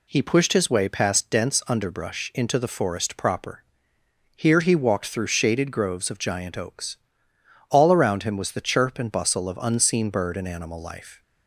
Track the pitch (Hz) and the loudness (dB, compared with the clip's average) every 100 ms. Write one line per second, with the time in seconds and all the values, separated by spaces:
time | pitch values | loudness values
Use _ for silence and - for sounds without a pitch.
0 | _ - - 170 - - - 113 98 - | _ -2 4 2 4 0 2 2 0 0
1 | 104 98 - 113 120 - - 117 98 - | 2 0 0 0 2 -2 -2 -2 -2 -6
2 | 90 - - - 120 127 120 - 98 87 | -8 -8 -8 -4 -2 -2 -4 -4 -4 -2
3 | - - 113 90 - - _ _ _ _ | -8 -2 -2 -2 -8 -16 _ _ _ _
4 | _ _ _ _ 160 165 170 175 123 101 | _ _ _ _ 4 4 4 4 4 0
5 | - - 107 - 117 117 139 120 98 90 | -2 -6 -2 0 2 2 -2 -2 -2 -4
6 | - 104 - 90 90 95 87 - - - | -6 -6 -6 -4 -6 -10 -12 -12 -12 -12
7 | _ _ _ _ _ _ _ 143 160 180 | _ _ _ _ _ _ _ 6 8 6
8 | 120 101 110 98 92 - - 127 127 - | 4 2 -2 -4 -6 -6 -2 0 0 -2
9 | 117 92 87 95 92 90 117 117 - 117 | -4 -2 -2 -2 -4 -4 -2 2 2 2
10 | 107 98 87 92 92 85 82 82 82 - | 0 -2 -2 -4 -6 -8 -10 -10 -10 -12
11 | - - _ _ | -16 -20 _ _